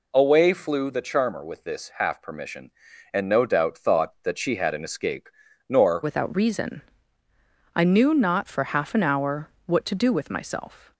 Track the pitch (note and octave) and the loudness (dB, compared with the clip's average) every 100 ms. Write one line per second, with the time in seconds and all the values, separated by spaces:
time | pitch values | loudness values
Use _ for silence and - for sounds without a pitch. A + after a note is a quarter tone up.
0 | _ C3 C#3 D3+ F3 - - C#3+ C3+ B2 | _ 2 6 6 6 2 -4 -4 -2 -6
1 | - C#3+ B2 D2+ D2+ E2 E2+ D2 - - | -2 -2 -2 -6 -12 -10 -8 -10 -10 -4
2 | F2+ D2+ - D#2 C#2+ - C2 _ - - | -4 -4 -12 -12 -12 -12 -18 _ -20 -20
3 | - G2 G2 A2 B2 F2+ D#2+ - - E2+ | -6 -4 2 2 4 2 0 -2 0 2
4 | D#2+ _ - - - G2+ E2 D2+ D#2 - | 0 _ -6 -4 -4 -2 -2 -4 -10 -6
5 | F#2 C2+ - _ _ _ _ C3 F#2+ E2+ | -6 -6 -14 _ _ _ _ 4 4 2
6 | D3+ C#3 C3 F#3 A3+ G3+ - - _ _ | -4 -4 -4 -2 -2 -2 -8 -10 _ _
7 | _ _ _ _ _ _ _ - F3 G3 | _ _ _ _ _ _ _ 0 4 4
8 | C4+ D#4 F#3+ F3+ - - C3+ D3 D3 A3+ | 4 2 2 0 -4 -6 -2 -4 -2 -2
9 | D#3+ C#3 C#3 D3 D#3 _ - F3 - F#3+ | 0 0 -2 -6 -10 _ -2 -2 -2 -2
10 | B3+ F3+ - F#2+ - - - - _ | 0 0 -4 -10 -8 -10 -10 -20 _